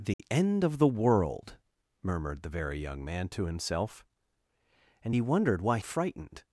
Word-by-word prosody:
"The 100 -1 -4
end 195 +6 +3
of 150 -4 +2
the 150 - +8
world," 110 - +2 0.4
murmured 75 -6 -4
the 85 - -10
Very 75 -3 -4
Young 70 -2 -8
Man 90 +4 -5
to 100 - -4
himself. 85 0 -3 1.0
And 115 - -2
he 120 - +3
wondered 130 - +3
why 115 +3 +2
frightened. 165 - -5
100 Hz, 155 wpm, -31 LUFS, 80-135 Hz, 1.0 s, the